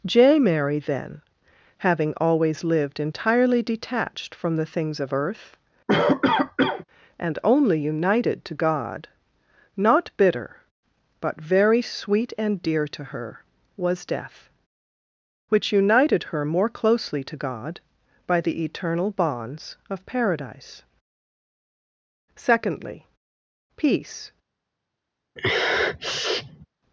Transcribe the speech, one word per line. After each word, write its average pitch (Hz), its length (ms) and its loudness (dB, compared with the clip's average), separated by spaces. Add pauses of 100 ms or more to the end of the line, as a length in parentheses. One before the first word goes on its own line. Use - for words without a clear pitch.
J 254 340 6
Mary, 151 400 2
then, 147 420 -4 (580)
having 156 380 2
always 160 460 2
lived 156 360 0
entirely 240 600 2
detached 233 720 -6
from 165 220 -2
the 160 100 0
things 156 340 -4
of 139 140 -4
earth, 143 420 -4 (1600)
and 165 280 -4
only 226 340 4
united 160 680 0
to 156 80 -10
God, 143 520 -2 (680)
not 233 400 2
bitter, 156 400 2 (640)
but 160 200 -4
very 196 400 4
sweet 220 560 -2
and 214 240 -2
dear 156 280 0
to - 160 -12
her 120 400 -10 (320)
was 180 280 -2
death, - 460 -8 (1000)
which - 240 0
united 208 520 4
her 147 200 -4
more 175 240 0
closely 220 540 0
to 143 140 -12
God, 131 440 -8 (460)
by 175 140 2
the 165 240 -2
eternal 175 480 -2
bonds 135 640 -4 (100)
of 196 180 -8
paradise. 151 800 -4 (1500)
Secondly, - 720 -2 (720)
peace - 560 -2 (2500)